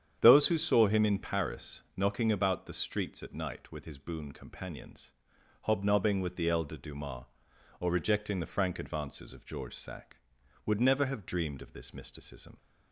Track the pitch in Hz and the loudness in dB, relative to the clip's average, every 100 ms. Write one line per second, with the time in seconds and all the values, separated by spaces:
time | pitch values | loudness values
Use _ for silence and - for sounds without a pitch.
0 | _ _ 117 143 - 165 - 123 104 107 | _ _ 8 8 6 0 4 6 6 6
1 | 107 98 - 98 71 58 - - _ - | 4 2 -2 -2 -2 -4 -8 -8 _ 0
2 | 101 - 113 101 95 90 - 80 - 104 | 0 2 0 2 2 0 -4 -6 -4 -2
3 | 90 - - 80 78 - - 78 80 71 | -4 -6 -8 -6 -6 -6 -10 -10 -10 -10
4 | - 82 73 - 65 - 92 71 50 - | -6 -6 -6 -10 -14 -10 -8 -8 -12 -14
5 | - _ _ _ _ _ - 104 101 104 | -18 _ _ _ _ _ -2 0 4 4
6 | 104 98 92 87 82 85 80 76 76 71 | 4 2 -2 0 2 2 0 -8 -8 -6
7 | 73 62 - _ _ _ - - 90 87 | -6 -8 -12 _ _ _ -20 -4 0 2
8 | 80 104 - 92 80 - 92 87 71 78 | 2 0 0 -4 -2 0 0 -2 -4 -4
9 | 71 - 57 64 - 73 62 - - 53 | -4 -6 -8 -14 -8 -8 -6 -6 -8 -8
10 | - - _ _ _ _ - 104 127 135 | -14 -20 _ _ _ _ -2 2 4 2
11 | 131 131 90 90 78 67 64 - 64 69 | 0 -2 -4 -2 -2 -4 -10 -10 -10 -8
12 | 64 - - 58 - - _ _ _ | -10 -10 -10 -10 -12 -14 _ _ _